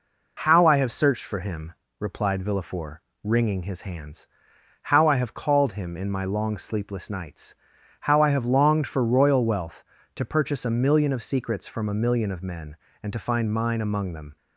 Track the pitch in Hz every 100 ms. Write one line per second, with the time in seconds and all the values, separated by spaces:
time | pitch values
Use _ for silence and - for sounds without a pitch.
0 | _ _ _ - 156 175 170 139 131 -
1 | 143 123 - 95 95 80 80 - _ _
2 | 107 - 104 98 95 98 - 90 78 78
3 | _ _ 104 117 113 98 87 92 101 85
4 | 76 73 - _ _ _ _ _ - 147
5 | 160 135 123 - - 143 139 92 87 85
6 | 101 98 95 104 107 104 - 107 98 98
7 | - 98 80 - - - _ _ _ _
8 | - 151 151 139 120 131 147 156 143 139
9 | 117 127 143 135 113 101 85 - _ _
10 | _ - 127 156 143 139 120 117 131 151
11 | 147 127 - 135 - 101 - - 104 104
12 | 117 123 104 90 92 85 78 73 _ _
13 | 104 101 - 117 110 110 117 117 107 104
14 | 95 80 73 - _